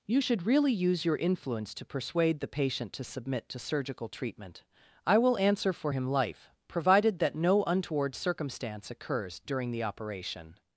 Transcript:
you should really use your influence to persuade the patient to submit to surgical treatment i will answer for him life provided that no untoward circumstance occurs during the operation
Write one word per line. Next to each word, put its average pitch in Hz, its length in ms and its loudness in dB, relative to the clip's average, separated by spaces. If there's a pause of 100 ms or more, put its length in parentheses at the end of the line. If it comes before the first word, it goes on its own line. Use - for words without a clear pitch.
you 240 140 2
should 233 280 2
really 277 260 4
use 180 320 2
your 160 140 2
influence 131 560 -2
to - 100 -12
persuade 165 560 0
the 135 80 -4
patient 135 460 -2
to 135 100 -8
submit 123 460 -4
to 127 100 -10
surgical 131 480 -4
treatment 104 560 -8 (420)
i 190 120 6
will 247 200 4
answer 196 360 2
for 151 180 -4
him 131 180 -2
life 131 440 -2 (160)
provided 190 500 4
that 151 180 0
no 180 280 4
untoward 156 500 0
circumstance 131 800 -6
occurs 110 480 -4
during 127 320 -4
the 117 100 -2
operation 95 800 -6 (160)